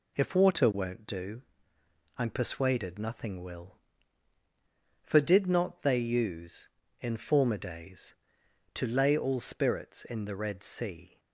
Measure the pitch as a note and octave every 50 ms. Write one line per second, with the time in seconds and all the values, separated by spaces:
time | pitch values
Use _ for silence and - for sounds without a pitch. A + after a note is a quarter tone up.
0 | _ _ _ - B2+ - - F3+ G3 F#3+ F#3 - C#3 A2+ G2+ G2 F#2+ F2+ F#2 -
1 | G#2 - G#2 F#2 F2+ G2 A2 B2 - _ _ _ _ _ _ _ _ _ _ _
2 | _ _ _ - B2 A2+ - - A#2+ - - - C3+ C3 C3 A2+ G2+ F2+ F2 G2+
3 | G#2+ A2 A#2 - - G#2+ F#2+ F2+ F2+ F2+ F2 E2+ F2 F#2 - _ _ _ _ _
4 | _ _ _ _ _ _ _ _ _ _ _ _ _ _ _ _ _ _ _ _
5 | _ - - D3+ C#3 C3 F3 G#3 F#3+ F3+ F3+ F3 F3 E3+ - _ - C#3+ B2+ B2
6 | A#2 A#2 A#2+ A#2+ A#2 G2 E2+ E2 E2+ E2+ - - - _ _ _ _ _ _ _
7 | - A#2+ A2+ A2 - - D3+ C#3+ C3+ B2 A2 F2+ - F#2 E2 E2+ E2+ F#2 F#2 -
8 | - - - _ _ _ _ _ _ _ _ _ _ _ _ - C3 A2+ A#2 C3
9 | C3+ C#3+ D3 D3+ - C3 C3+ B2+ - - - _ C#3 B2+ G#2 E2+ - _ - -
10 | - - A#2+ A2 G#2 G2+ G2+ F#2+ G#2+ G#2+ G2+ F#2+ - - - - B2 G#2 F2 D#2+
11 | E2+ E2 _ _ _ _